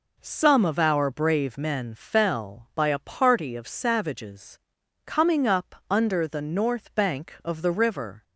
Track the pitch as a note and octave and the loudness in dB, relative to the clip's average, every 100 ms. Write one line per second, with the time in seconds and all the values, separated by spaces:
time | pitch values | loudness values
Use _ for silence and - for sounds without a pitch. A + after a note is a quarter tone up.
0 | _ _ - - D#4 C4+ F#3 D3+ D#3+ D3 | _ _ -16 0 4 4 4 2 2 2
1 | C#3 C3+ D#3 D#3 C#3 C3+ D#3 C#3 A#2+ A2 | 0 0 0 0 -2 -4 -4 -4 -6 -12
2 | - A3 G#3 B2 G2+ G#2 - - D3+ C#3+ | -2 0 2 -2 -6 -14 -10 -2 0 0
3 | - - B3+ A#3 C#3+ A#2+ A#2 - A#3+ A#3 | -6 2 4 4 0 -8 -10 -6 -2 -2
4 | E3 A#2+ G#2+ G2+ - - _ _ _ _ | -2 -6 -10 -14 -20 -20 _ _ _ _
5 | - - E4+ D#4 B3+ F#3 - - _ G#3 | -6 0 2 4 2 2 -2 -20 _ 0
6 | A3+ F#3 D#3+ D3+ D3 F3+ A3+ A#3+ - - | 2 0 0 -2 -4 -2 0 -2 -4 -2
7 | G3+ C3+ D#3+ - - D#3+ F3 F3 A3+ E3+ | 0 -2 -8 -10 -6 -2 0 2 0 0
8 | A2 G#2 _ | -8 -10 _